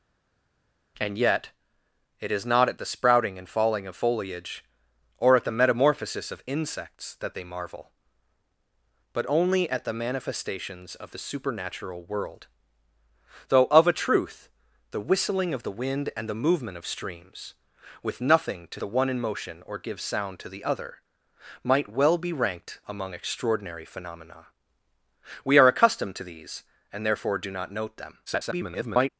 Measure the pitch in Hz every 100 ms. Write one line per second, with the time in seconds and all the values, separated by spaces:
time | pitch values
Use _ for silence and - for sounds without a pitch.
0 | _ _ _ _ _ _ _ _ _ -
1 | 104 101 117 101 - _ _ _ _ _
2 | _ _ 104 104 117 120 127 95 104 -
3 | 123 120 110 95 92 110 113 107 95 -
4 | 120 117 98 87 - - _ _ _ _
5 | _ _ 123 127 - 113 127 120 143 -
6 | 104 107 - 92 - 143 156 - 82 _
7 | - - 101 98 90 90 87 80 - _
8 | _ _ _ _ _ _ _ _ _ _
9 | _ 120 - 151 180 185 180 127 - 117
10 | 117 131 139 - - 95 - 90 90 -
11 | 98 - - 139 139 110 92 - 95 90
12 | 87 104 90 82 - _ _ _ _ _
13 | _ _ _ - - 131 127 151 165 170
14 | - 220 92 - - _ _ _ _ 110
15 | 117 190 - 190 180 131 110 98 131 139
16 | 143 - 110 107 143 175 113 87 - -
17 | 101 85 87 - - - _ _ - -
18 | 113 - 131 160 - 92 87 - 104 117
19 | 131 127 117 98 - 85 - 104 120 98
20 | - 110 101 92 95 95 147 120 76 -
21 | _ _ _ _ - - 120 139 139 113
22 | 147 170 175 151 110 87 - - - 104
23 | 95 90 - - 120 110 95 85 80 95
24 | 90 82 82 82 - _ _ _ _ _
25 | _ _ - - 135 143 131 - 233 -
26 | 101 - 90 82 80 - _ _ _ 104
27 | 107 107 113 98 98 95 90 104 110 -
28 | 80 - - 101 - 175 98 90 120 107
29 | 135